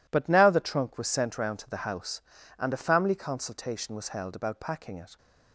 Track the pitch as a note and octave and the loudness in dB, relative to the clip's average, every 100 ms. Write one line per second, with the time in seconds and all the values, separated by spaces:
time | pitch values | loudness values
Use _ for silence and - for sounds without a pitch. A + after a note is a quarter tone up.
0 | _ D3+ D3+ F3 G3+ E3+ - D3 B2 - | _ -2 4 8 8 6 0 -2 -2 -6
1 | A#2 - A#2+ - A2 G#2 - G2 G#2+ F#2 | -4 -2 -2 -2 -4 -4 -8 -6 -4 -6
2 | - - _ - - - C3 B2+ - E3 | -8 -12 _ -20 -20 -6 -4 -4 2 2
3 | G3 F#3+ - C3 - A2+ B2+ A2 - G#2+ | 4 -2 -4 -6 -8 -8 -8 -6 -8 -8
4 | - A2 F#2+ - A2 G#2+ - D#3+ - F2+ | -8 -6 -8 -6 -6 -6 -8 -8 -10 -14
5 | E2+ - _ _ _ | -14 -20 _ _ _